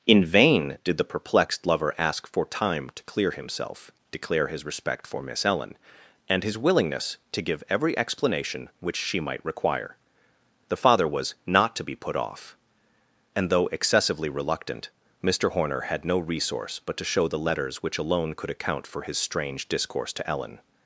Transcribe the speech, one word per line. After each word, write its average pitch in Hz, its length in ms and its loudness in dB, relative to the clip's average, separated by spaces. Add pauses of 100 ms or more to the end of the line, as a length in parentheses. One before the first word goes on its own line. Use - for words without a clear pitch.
In 104 180 10
vain 92 580 6
did 82 140 2
the - 60 2
perplexed - 640 2
lover 78 300 2
ask 80 280 -2
for 82 200 -2
time 80 500 -2
to - 80 -16
clear 101 260 0
himself, - 640 -8 (180)
declare 80 380 -2
his 73 180 -8
respect - 400 -6
for - 160 -8
Miss 65 240 -6
Ellen 80 320 -2 (500)
and 95 160 0
his 107 140 -4
willingness 113 600 0 (160)
to 104 80 -4
give 82 280 -4
every 139 280 0
explanation 76 720 -2 (100)
which 85 160 -4
she - 240 -4
might 69 260 -4
require; 71 520 -2 (720)
the - 80 0
father 113 300 6
was 69 280 -2 (100)
not 98 300 4
to - 80 -6
be 71 120 -6
put - 200 -6
off; 55 420 -6 (760)
and 92 160 2
though 90 160 4
excessively 80 600 2
reluctant, 71 640 -4 (320)
Mister 92 280 2
Horner 73 320 0
had 78 220 -4
no 87 140 2
resource 80 640 -4
but - 140 -6
to - 80 -6
show 104 220 2
the 80 100 -2
letters 76 460 -2
which - 160 -4
alone 80 340 0
could - 160 -8
account - 380 -4
for - 160 -8
his - 160 -6
strange 71 500 -4
discourse - 440 -2
to - 140 -6
Ellen. 65 340 -6 (240)